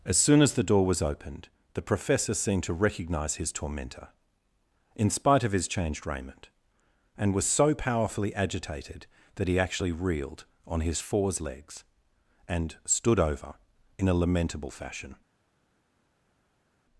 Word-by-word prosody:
As - - +2
soon 150 0 +8
as 140 -5 +6
the - - +1
door 100 -3 +4
was 90 -2 +1
opened 75 -1 -6 0.2
the - - -5
Professor - - 0
seemed 95 -4 0
to 85 - -3
recognise 85 -5 -1
his - - -3
tormentor 70 -4 -9 0.9
in 105 - +2
spite 140 +4 +4
of 120 - 0
his 95 -3 0
changed 80 -5 -4
raiment, 70 -3 -10 0.7
and 100 -2 +1
was 100 - +1
so 150 +1 +5
powerfully 110 -6 -2
agitated 100 -2 -6 0.3
that 100 - -3
he 90 0 +2
actually 95 0 0
reeled 85 -4 -5 0.2
on 80 -1 -3
his 80 -1 -2
fours 100 -5 -1
legs, - - -11 0.6
and 80 -3 -4
"stood 115 -1 +4
over" 75 -4 -2 0.4
in 95 - +1
a - - +4
lamentable 85 -3 -1
fashion. - - -12
90 Hz, 140 wpm, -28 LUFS, 80-100 Hz, 0.9 s, soon